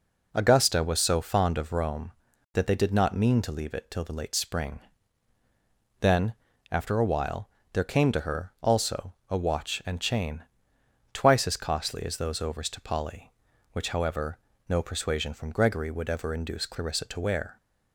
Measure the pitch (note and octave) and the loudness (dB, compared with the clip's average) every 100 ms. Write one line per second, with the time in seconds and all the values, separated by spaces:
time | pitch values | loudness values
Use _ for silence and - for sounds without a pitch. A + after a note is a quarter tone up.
0 | _ _ _ A2 G#2+ C3 - F2 E2 D#2+ | _ _ _ 2 6 6 6 2 2 0
1 | - E2+ - G2+ F2+ E2 D#2 E2+ D#2+ D2+ | 2 0 2 2 2 0 -2 -2 0 -4
2 | E2 _ _ _ _ - - G2 G2 G2+ | -10 _ _ _ _ -2 0 2 2 4
3 | F#2+ F2+ A2+ B2 G2+ D2+ D2+ - _ - | 2 4 4 4 0 -6 -6 -8 _ -8
4 | D#2+ D#2 D2+ - - E2+ C#2+ D2+ - _ | -6 -6 -4 -6 -4 -4 -4 -8 -18 _
5 | _ _ _ _ _ _ _ _ _ _ | _ _ _ _ _ _ _ _ _ _
6 | F#2+ F2+ G2+ - _ _ _ E2+ - G#2+ | 4 4 2 -4 _ _ _ -4 0 0
7 | A2+ D2 C#2+ E2+ - _ _ - - C#3+ | 2 0 -2 -6 -10 _ _ -4 0 2
8 | C#3+ D#2+ D#2 D2+ F#2 _ - A2+ - - | 2 2 -2 -6 -8 _ 2 2 2 -6
9 | F#2 - _ G2 E2+ D2+ - - - F2+ | -10 -18 _ -2 0 -2 -4 -8 -6 -6
10 | - A#2 E2 D2+ - _ _ _ _ _ | -2 -2 -2 -8 -14 _ _ _ _ _
11 | _ - C3+ C3+ - - - D2+ - - | _ 4 6 6 2 -4 -2 -2 -2 -6
12 | E2+ - E2 D#2 D#2+ D#2 D#2+ - - D#2+ | -8 -4 -4 -2 -4 -4 -8 -10 -4 -4
13 | D2+ - - _ _ _ _ F2 - F2 | -4 -10 -20 _ _ _ _ -8 -4 -2
14 | E2 D#2+ D2+ - _ _ - F2 - F2 | -2 -2 -6 -8 _ _ -2 -2 0 -6
15 | - D#2 D2 D2 D#2+ D#2 A2 F#2+ D#2 E2 | -2 -2 -4 -6 -6 2 2 2 -6 -4
16 | D#2+ E2 D#2+ D#2+ E2 D#2 - - E2 - | -4 -4 -4 -4 -4 -6 -8 -6 -6 -6
17 | - - F#2+ F2 - - _ _ _ | -8 -4 -2 -2 -4 -14 _ _ _